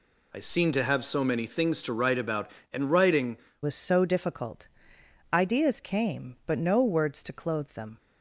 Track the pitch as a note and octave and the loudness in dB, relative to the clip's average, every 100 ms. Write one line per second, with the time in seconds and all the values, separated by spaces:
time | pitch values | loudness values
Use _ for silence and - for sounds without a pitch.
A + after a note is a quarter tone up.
0 | _ _ _ - - E3+ E3+ C#3 A#2+ C#3 | _ _ _ -4 2 4 4 2 2 2
1 | B2 D3 C3 A#2+ A2+ - E3 D3+ - A2+ | 2 0 0 -2 -4 -2 0 0 -2 0
2 | B2+ B2+ A2+ G#2+ G2+ - _ C3 C#3 E3+ | 0 0 0 -4 -6 -16 _ -6 2 4
3 | F#3 D#3 B2 A2+ - _ D3 - - F3+ | 4 4 0 -8 -16 _ -4 -2 2 2
4 | F3+ F3+ F3 - A2+ - - _ - - | 2 0 -2 -6 -10 -10 -20 _ -20 -20
5 | - _ _ E3+ F#3 A#3+ D#4 - - G3+ | -20 _ _ 0 2 2 2 0 -4 -2
6 | A3+ C3 B2+ B2 - C#3+ E3 G#3+ B3+ D#3+ | -2 -4 -10 -12 -4 -2 2 2 2 2
7 | D#3 - - - E3 D#3 C#3+ - A2 A2 | 0 -2 -6 -8 -4 -4 -6 -10 -12 -14
8 | _ _ | _ _